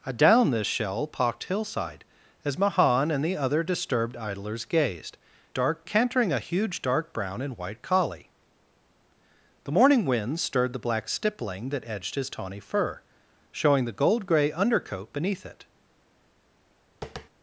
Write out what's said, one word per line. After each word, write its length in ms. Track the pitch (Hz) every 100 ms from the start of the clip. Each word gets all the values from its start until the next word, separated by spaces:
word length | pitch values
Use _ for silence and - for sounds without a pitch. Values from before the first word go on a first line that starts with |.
Adown 440 | - 120 151 233 196
this 180 | 117 104
shell 400 | - 104 104 151
pocked 380 | - 120 -
hillside, 640 | - 196 220 - 87 76 - _ _ _
as 140 | 147 139
Mahan 520 | 196 190 151 123 156
and 120 | 143
the 140 | 156 180
other 260 | 131 151
disturbed 540 | 165 175 - 120 117 120
idlers 480 | 107 98 101 113
gazed, 540 | - 165 131 85 - - _ _ _
dark 300 | - 131 165
cantering 500 | - 214 240 254 214
a 60 | 127
huge 440 | - 175 214 -
dark 300 | 131 135 156
brown 300 | - 98 101
and 140 | 139 101
white 260 | 90 110
collie. 480 | - 185 135 80 - _ _ _ _ _ _ _ _ _ _ _ _ _
The 80 | -
morning 340 | 160 269 269 156
wind 320 | 120 107 165
stirred 340 | - 131 123
the 60 | 123
black 300 | 120 110 -
stippling 600 | - 214 214 107 92 127
that 160 | 135 120
edged 280 | 104 -
his 160 | - 135
tawny 300 | - 95 101
fur, 420 | - 208 127 78 _ _ _ _ _
showing 340 | - 151 139
the 80 | 120
gold 320 | 104 147 226
gray 280 | 185 160 147
undercoat 600 | 147 220 220 - 95 104
beneath 320 | 143 180 196
it. 220 | - - - _ _ _ _ _ _ _ _ _ _ _ _ _ - - - _